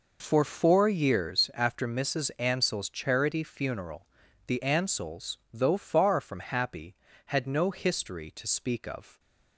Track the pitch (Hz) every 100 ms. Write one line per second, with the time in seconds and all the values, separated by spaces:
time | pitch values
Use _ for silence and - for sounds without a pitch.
0 | _ _ - 151 147 - 165 185 214 185
1 | 143 110 82 92 - - 120 - 120 120
2 | 139 165 143 - 123 127 - 107 98 -
3 | - 127 147 160 156 - 135 113 85 76
4 | _ _ - _ - 123 135 156 190 -
5 | 85 85 - - _ 113 131 196 - 160
6 | 196 165 - 92 - 127 127 80 82 -
7 | _ - - 139 131 143 185 - 185 -
8 | - 87 78 - - - - 120 - -
9 | - - _ _ _